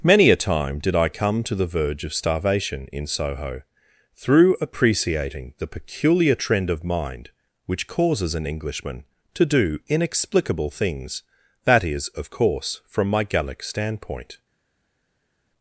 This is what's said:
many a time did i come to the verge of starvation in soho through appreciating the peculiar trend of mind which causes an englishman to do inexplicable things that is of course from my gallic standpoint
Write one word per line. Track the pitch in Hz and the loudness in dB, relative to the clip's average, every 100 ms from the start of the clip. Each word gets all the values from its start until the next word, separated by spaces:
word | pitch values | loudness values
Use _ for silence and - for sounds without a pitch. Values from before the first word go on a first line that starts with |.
many | 165 208 156 | 8 8 8
a | |
time | 90 - 80 69 71 | 6 2 0 0 -2
did | 95 | 0
i | 87 82 | 2 0
come | - 104 110 | 0 0 0
to | 113 | -2
the | 95 90 | -2 -2
verge | 85 76 73 | 0 -2 -4
of | 80 | -6
starvation | - 85 80 98 101 - 69 67 | -4 -2 0 0 0 -2 -8 -8
in | 69 | -8
soho | 73 - 73 69 69 64 - _ _ _ _ | -6 -4 -4 -6 -8 -10 -14 _ _ _ _
through | _ - 147 180 180 | _ 4 8 8 4
appreciating | 151 - 117 104 - 78 71 - 64 - | -4 2 2 2 -2 -2 -4 -8 -14 -10
the | 78 | -10
peculiar | - - - 151 175 160 | -10 -14 -2 2 2 2
trend | 117 - 104 90 | 0 0 0 0
of | 82 | -4
mind | 82 85 71 62 - _ _ _ - | -2 -4 -4 -10 -16 _ _ _ -8
which | 92 | -6
causes | - - 170 127 87 | -4 -2 0 0 -2
an | 80 76 | -4 -4
englishman | 78 76 - - 64 - _ _ | -6 -6 -8 -10 -12 -16 _ _
to | - | 0
do | 165 143 92 76 _ | 2 4 2 -2 _
inexplicable | 156 170 - - 190 - 80 76 | -2 -2 -4 0 0 0 -4 -4
things | - 101 71 64 - _ _ _ _ | -2 -4 -4 -10 -12 _ _ _ _
that | - 120 | 4 4
is | 90 71 - | 4 -4 -6
of | - 78 | -10 -12
course | - 113 69 - - _ | 0 0 0 -6 -10 _
from | - 98 | -2 0
my | 107 | 0
gallic | 107 90 69 - | 0 -2 -2 -8
standpoint | - - 107 110 - 67 - - _ _ _ _ _ _ _ _ _ _ _ _ | -8 -6 -4 -6 -8 -10 -12 -20 _ _ _ _ _ _ _ _ _ _ _ _